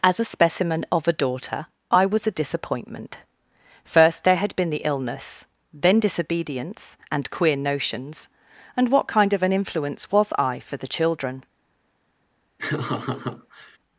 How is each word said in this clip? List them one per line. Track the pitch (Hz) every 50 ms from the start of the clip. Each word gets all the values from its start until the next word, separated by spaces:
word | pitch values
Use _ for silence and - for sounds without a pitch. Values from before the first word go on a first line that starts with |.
| -
As | 185 180 -
a | 226
specimen | - - _ 170 165 - - 175 170 165 165 - _
of | - 170 -
a | 170 165
daughter | - 143 127 123 127 - - - 139 160 _ _ _ _ _
I | - 180 196
was | 196 202 220 -
a | -
disappointment. | - - 147 - - 165 - - 135 123 - - - - 113 - - - - _ _ _ _ _ _ _ _ _ - _ _
First | - - 165 160 165 160 - -
there | 185 185
had | 170 196 202 -
been | - 180 170
the | 151 -
illness, | - 151 143 135 131 120 135 139 - - - - - _ _ _ _ _
then | - 147 139 175 202 220
disobedience | 214 196 - - 160 - 165 170 160 - 139 123 127 170 214 - - - - _ - -
and | 147 147 135 -
queer | - - 175 160 147
notions, | 139 139 143 143 143 - - - 107 131 143 156 - - _ _ _ _ _ - - - - _
and | - 254 233
what | 254 277 - -
kind | - 214 208 202
of | 202 185
an | 180 185
influence | 190 190 196 - - 160 143 143 143 - - -
was | - 202 208 - - -
I | 143 131 123 127
for | - - -
the | 131 -
children? | - - - 160 165 165 156 - 127 131 135 - _ _ _ _ _ _ _ _ _ _ _ _ _ _ _ _ _ _ _ _ _ _ _ - - 151 - 123 - 127 113 - - 123 - - - - - _ _ - - - - _ _ _ _ _